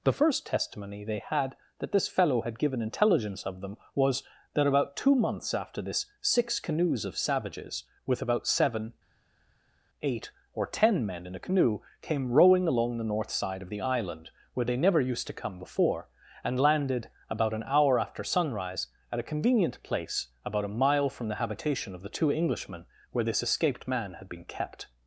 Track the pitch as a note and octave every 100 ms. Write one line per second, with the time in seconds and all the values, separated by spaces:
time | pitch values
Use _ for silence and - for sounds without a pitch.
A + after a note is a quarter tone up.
0 | - - D#4+ - - - - G#2+ G2+ G2+
1 | G#2 G#2+ - D3+ C3+ - _ _ D3 G3+
2 | - - E3+ B2 A#2+ A#2 D3 B2+ A2+ -
3 | A3 D#3+ G#2+ F#2 G2 F#2 F#2+ G2+ - -
4 | C3+ B2+ - - _ - C#3+ C#3 C3+ -
5 | C4+ C4 E3 G2 - G#2+ F#2 - F#2+ -
6 | - _ - - A#3 - - D#3 F3 B2
7 | G2+ - - C3+ G#2+ - E2 - - _
8 | - B2+ A#2+ A#2+ - - D3 A2+ A2 -
9 | _ _ _ _ _ _ _ _ _ _
10 | D3 A#2+ - _ _ A#2+ G2+ - A3+ F#3+
11 | G#2 F2+ F2+ F#2 - F#3+ C#3 G#2+ - _
12 | - D3 B2+ B2 F#3 F#3 F3+ A#2+ A#2+ A#2
13 | A2 G#2+ G#2+ - G2 F#2+ F2+ G#2 B2+ B2+
14 | F#2+ D#2+ D#2+ _ _ - A#2+ B2 E3+ E3+
15 | B2+ A#2 - - A2 F#2 - - E3 E2+
16 | - _ - - - B2+ C#3+ D#3 C#3 B2+
17 | A2+ _ _ A2+ A2 G#2+ A#2+ C#3+ D3 B2
18 | G#2+ - G2+ F3+ D#3+ A2 F#2 F#2+ - _
19 | _ A#2+ - D3+ G#3 B3 D#3 - - G#2
20 | E2+ - - _ - G#2 G2+ G#2+ C3+ C#3+
21 | C#3 - A2 G2+ A2+ G#2 D3+ C3+ - F#2
22 | F#2+ - D3+ D3 E3+ G#2+ - A#2+ - _
23 | _ B2 A2+ A2 A#2+ - D#3 B2 - B2+
24 | G2+ F2 G2 F2 - - - - - _